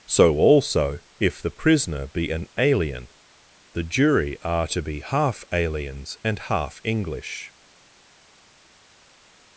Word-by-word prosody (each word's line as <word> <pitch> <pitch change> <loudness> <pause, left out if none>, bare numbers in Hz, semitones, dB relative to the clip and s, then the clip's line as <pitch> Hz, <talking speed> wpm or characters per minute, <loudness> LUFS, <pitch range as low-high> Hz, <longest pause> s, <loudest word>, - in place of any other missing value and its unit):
So 80 -3 +6
also, 75 - +4 0.2
if - - 0
the - - -3
prisoner 85 - +2
be 85 +3 -4
an 80 +2 -5
alien, 80 - +1 0.7
the 85 - -3
jury 85 - +2
are 85 -1 -1
to 90 - -2
be 75 0 -7
half 135 - -1
aliens 75 -6 -4
and 110 -3 -1
half - - -4
English. 110 -3 -5
85 Hz, 115 wpm, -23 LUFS, 75-115 Hz, 0.7 s, So